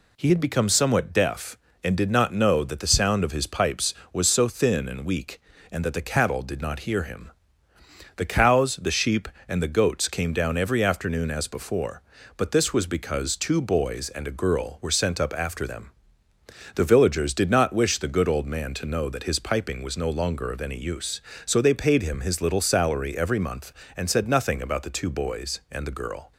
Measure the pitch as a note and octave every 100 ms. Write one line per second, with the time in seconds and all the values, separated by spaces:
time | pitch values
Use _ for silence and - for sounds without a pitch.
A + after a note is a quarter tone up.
0 | _ _ C#3+ F3 D#3 C3 G#2+ - C#3 G#2+
1 | - G2+ E2 G#1+ - - _ _ F2+ F#2
2 | G2+ A#2+ A#2+ G2 A2 D#2 C#2+ D2 - -
3 | G2+ G#2 E2 D2+ - - F2+ C2 - -
4 | - F2+ F2+ - B2 - C3 E2 C2 B1+
5 | D2+ F#2 - - _ - - E2+ E2+ D#2
6 | - C#3 A2+ C2 C2+ C#2 D#2 D2 - G#2
7 | C#2+ A1 - _ _ _ _ _ - -
8 | - - F2 - A#2 B2+ C3+ - F2+ -
9 | - G#2+ - - - F2 D#2 F#2 G2 -
10 | - - E2+ E2 E2 E2+ F#2+ B2 G2+ F2
11 | F#2+ E2 D#2+ D2+ - - - G2+ B1 -
12 | _ - - - - D#3 D#3+ A#2+ F2 F2
13 | - C#2 C2+ - - E3 C3 F2+ C2 A#1+
14 | B1+ D2 C#2+ B1+ F#2 D2+ A#1 - D#2+ -
15 | G2 F2 D#2 D2+ E2 - C#2+ A#1 A1+ _
16 | _ _ _ _ - - - - E2+ B2
17 | A2+ D#2 C#2+ - F2+ B2+ B2 G#2 A#2 -
18 | C#2+ F2 F2 D2+ C#2 D#2+ C2+ C#2 D#2 D#2+
19 | D2 C#2 - E2 - A2 - B1+ C2+ D2+
20 | E2 D#2 F2 D2+ B1 C2 C#2 B1+ D#2 D#2+
21 | - - - - - A#2+ C#3 C#3 D3 D3
22 | E2+ C#2+ D#2 F2 E2+ F#2+ - G2+ E2 C#2+
23 | C#2 - E2+ A#2 D#2 B1 - - - -
24 | F2+ A#2 G#2+ C3+ - C#2 B1+ C#2 - -
25 | F#2+ C#2 C2 A#1 C2 - _ C#2 D2 C2+
26 | A#1 G1+ -